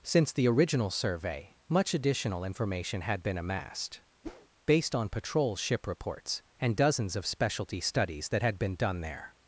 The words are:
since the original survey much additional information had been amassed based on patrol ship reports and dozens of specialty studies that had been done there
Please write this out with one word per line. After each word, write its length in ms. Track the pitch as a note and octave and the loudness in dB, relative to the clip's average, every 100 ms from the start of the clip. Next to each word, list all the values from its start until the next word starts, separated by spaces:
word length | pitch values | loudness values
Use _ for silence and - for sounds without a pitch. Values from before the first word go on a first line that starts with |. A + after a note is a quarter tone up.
since 280 | - E3+ D3+ | 4 4 4
the 160 | - B2 | 4 4
original 420 | A#2+ E3 C3+ G2+ | 4 4 2 0
survey 640 | - G#2 F2 F#2 C#2+ - _ - | 0 -2 -2 -4 -6 -10 _ 0
much 240 | E3+ F#3+ | 0 2
additional 500 | D#3+ C3+ C3+ A#2 F2+ | 0 2 0 0 -2
information 580 | F#2+ F#2+ G#2+ F2+ F2+ G2+ | -4 -2 -2 -2 -2 -4
had 200 | F2 G2+ | -2 -2
been 160 | G2+ F2+ | -2 -2
amassed 640 | F2 F#2+ - - - - _ _ - - - _ - | -2 -4 -6 -10 -10 -12 _ _ -14 -14 -20 _ 2
based 280 | D#3 - | 2 4
on 140 | B2+ G#2+ | -2 -2
patrol 480 | A2+ - D#3 C3 F#2+ | -4 -2 0 2 0
ship 320 | - B2 - | -2 -2 -2
reports 560 | F2 G2+ - - - _ _ | -6 -6 -8 -8 -8 _ _
and 160 | B2 G#2+ | 0 4
dozens 400 | C#3+ D3 G2+ G2+ | 4 4 -2 -2
of 100 | - | -4
specialty 540 | - G#2+ - G2+ F#2 | 0 0 0 -4 -4
studies 480 | - - F#2 D2+ - | -2 0 0 -2 -2
that 160 | G#2+ | 0
had 160 | A#2 G2 | 0 0
been 180 | G2+ F2+ | -2 0
done 240 | G#2+ F2+ | 0 0
there 340 | D#2+ D2 - _ | -4 -8 -12 _